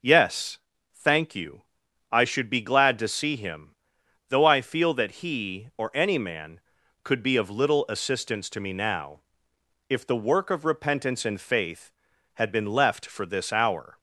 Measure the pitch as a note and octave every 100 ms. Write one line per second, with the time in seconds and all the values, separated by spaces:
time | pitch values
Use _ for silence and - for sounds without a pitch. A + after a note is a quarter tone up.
0 | B2 D#3+ F#2+ - - - _ _ _ _
1 | D3+ D3+ D#3+ G2 D#2 - _ _ _ _
2 | _ A#2 A#2+ - A2+ B2 G#2+ C3+ C#3 A2+
3 | A2 - D3+ C#3 G2+ D#2 D#2 _ _ _
4 | _ _ _ C3 D#3 C#3+ A#2 D#3+ E3+ C3
5 | G#2 - E3+ C3+ G2 F#2+ A#2 - A2 C#3+
6 | F#3+ E3 F#2+ D#2+ D#2 E2 _ _ _ _
7 | - C3+ C3 B2+ F#2+ G#2 C#3+ D3 C#3 G#2+
8 | - C3 - G#2+ F#2 A2 G2 F#2+ G#2+ F2+
9 | C#2+ D2+ _ _ _ _ _ _ _ C3
10 | - B2 G#2+ E3+ F#3 F3 D#3 D#3 D3 C#3+
11 | C3+ B2 A2+ G2+ - A#2+ F2 E2 - _
12 | _ _ _ - A2+ A2 G#2 A#2+ C3 -
13 | - - F2+ F#2+ - A2 A2+ E2+ - -